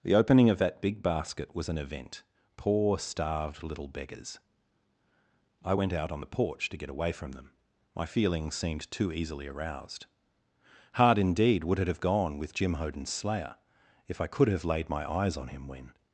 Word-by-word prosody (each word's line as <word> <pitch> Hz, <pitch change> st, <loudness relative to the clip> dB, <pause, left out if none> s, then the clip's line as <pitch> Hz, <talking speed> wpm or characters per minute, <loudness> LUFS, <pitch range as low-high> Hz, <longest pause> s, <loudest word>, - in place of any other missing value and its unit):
The -, -, +4 dB
opening 120 Hz, +2 st, +9 dB
of 105 Hz, -, +4 dB
that 90 Hz, -, 0 dB
big 100 Hz, +2 st, -2 dB
basket 80 Hz, -3 st, -2 dB
was -, -, -5 dB
an 85 Hz, -, -2 dB
event. 70 Hz, -3 st, -9 dB, 0.3 s
Poor, 105 Hz, -1 st, +2 dB
starved 75 Hz, -1 st, -4 dB
little 75 Hz, -3 st, -8 dB
beggars! 70 Hz, -, -11 dB, 1.2 s
I 95 Hz, -, +1 dB
went 95 Hz, -1 st, +1 dB
out 80 Hz, -2 st, -3 dB
on 75 Hz, -, -8 dB
the 75 Hz, -, -10 dB
porch -, -, -1 dB
to -, -, -10 dB
get -, -, -10 dB
away 85 Hz, 0 st, -2 dB
from 80 Hz, -6 st, -11 dB
them. 65 Hz, 0 st, -18 dB, 0.4 s
My 85 Hz, -, -4 dB
feelings 85 Hz, -5 st, 0 dB
seemed 80 Hz, -3 st, -4 dB
too 100 Hz, -5 st, -1 dB
easily 80 Hz, -3 st, -6 dB
aroused. 70 Hz, 0 st, -9 dB, 0.9 s
Hard 120 Hz, -2 st, +8 dB
indeed 100 Hz, 0 st, +4 dB
would 95 Hz, +3 st, +1 dB
it 95 Hz, -, +1 dB
have 90 Hz, -, -2 dB
gone 90 Hz, -5 st, +1 dB
with 75 Hz, 0 st, -8 dB
Jim 90 Hz, -3 st, 0 dB
Hoden's 75 Hz, -4 st, -6 dB
slayer 105 Hz, -1 st, -3 dB, 0.5 s
if -, -, -8 dB
I -, -, 0 dB
could -, -, +4 dB
have -, -, -1 dB
laid 80 Hz, -1 st, -1 dB
my 75 Hz, +1 st, -3 dB
eyes 95 Hz, +1 st, 0 dB
on 65 Hz, -2 st, -9 dB
him 70 Hz, 0 st, -12 dB
when. 65 Hz, -2 st, -15 dB
80 Hz, 185 wpm, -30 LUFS, 75-95 Hz, 1.2 s, opening